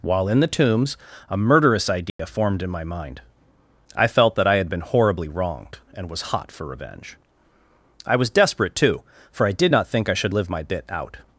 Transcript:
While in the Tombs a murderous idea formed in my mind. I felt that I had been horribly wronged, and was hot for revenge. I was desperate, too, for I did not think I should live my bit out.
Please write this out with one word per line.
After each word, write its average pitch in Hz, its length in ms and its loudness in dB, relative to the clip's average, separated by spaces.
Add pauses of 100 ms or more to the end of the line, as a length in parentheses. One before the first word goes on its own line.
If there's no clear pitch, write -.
While 92 260 0
in 113 120 2
the 160 80 2
Tombs 131 500 0 (320)
a 95 80 -2
murderous 120 520 4
idea 90 360 -4
formed 101 380 -2
in 92 60 -6
my 85 140 -6
mind. 80 380 -10 (760)
I 117 120 2
felt 113 280 4
that 98 120 2
I 98 80 6
had 95 140 0
been 85 120 -4
horribly 95 460 2
wronged, 80 500 -6 (160)
and 92 160 -10
was - 240 -8
hot - 180 -6
for - 160 -12
revenge. 62 500 -14 (920)
I 117 80 2
was 123 140 0
desperate, 185 460 2
too, 110 280 0 (280)
for - 140 0
I 101 60 2
did 175 220 2
not 113 160 2
think 113 220 -2
I 92 60 0
should 98 200 -2
live 101 160 -2
my 82 140 -6
bit 78 260 -6
out. 80 300 -10 (200)